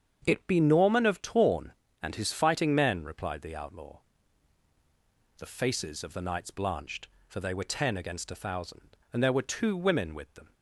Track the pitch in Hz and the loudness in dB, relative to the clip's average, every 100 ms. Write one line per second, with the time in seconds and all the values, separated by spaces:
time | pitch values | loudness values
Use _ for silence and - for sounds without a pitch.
0 | _ _ - 165 - 175 151 156 196 233 | _ _ 0 0 2 4 6 8 6 6
1 | 226 180 - 233 180 82 - _ _ _ | 2 0 -2 4 4 4 -6 _ _ _
2 | 80 104 104 - 156 165 156 147 139 90 | -8 -4 -6 2 2 2 2 4 2 0
3 | 76 - 87 76 80 78 73 85 71 - | -6 -6 -6 -6 -8 -10 -10 -12 -16 -18
4 | _ _ _ _ _ _ _ _ _ _ | _ _ _ _ _ _ _ _ _ _
5 | _ _ _ - - - 127 - 78 76 | _ _ _ -18 -16 -4 -2 -2 -6 -10
6 | 87 92 90 87 - - 98 78 73 - | -10 -6 -4 -4 -6 -4 -2 -4 -8 -14
7 | - _ _ 104 92 92 92 - 139 95 | -14 _ _ -6 -4 -4 -6 -2 -2 -2
8 | 87 87 - 92 104 92 85 - - _ | -6 -10 -10 -10 -6 -6 -8 -14 -20 _
9 | _ 120 131 131 - - 220 185 185 160 | _ 0 2 0 -2 -2 -2 2 2 2
10 | 85 78 69 - - _ | -2 -8 -12 -16 -20 _